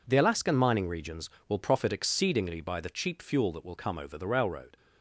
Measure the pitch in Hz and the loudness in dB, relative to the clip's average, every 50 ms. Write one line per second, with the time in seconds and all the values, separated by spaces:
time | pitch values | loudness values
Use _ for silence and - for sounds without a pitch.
0 | _ - 131 135 151 220 220 - - 190 156 127 127 123 113 104 95 85 87 82 | _ 4 4 6 6 4 2 2 0 2 4 4 4 4 4 2 0 -2 -4 -6
1 | 76 82 80 82 80 - - - _ _ 107 95 - - 135 - - 98 101 - | -6 -8 -10 -10 -12 -14 -16 -20 _ _ -2 -2 4 2 2 4 4 -2 -2 -2
2 | - - - - 196 190 156 117 95 85 82 82 78 87 90 85 80 85 _ - | -2 -2 0 2 0 2 2 2 0 0 -4 -6 -6 -6 -6 -6 -6 -6 _ -4
3 | - 180 165 - - - - 139 113 92 80 80 - 90 87 - - 110 90 78 | -6 -6 -6 -6 -6 -2 0 2 2 2 -2 -4 -10 -10 -12 -6 -4 -4 -4 -4
4 | 71 73 85 80 90 98 120 131 123 95 82 69 64 62 - _ _ _ _ _ | -8 -8 -8 -8 -4 0 0 2 2 0 -2 -6 -12 -16 -20 _ _ _ _ _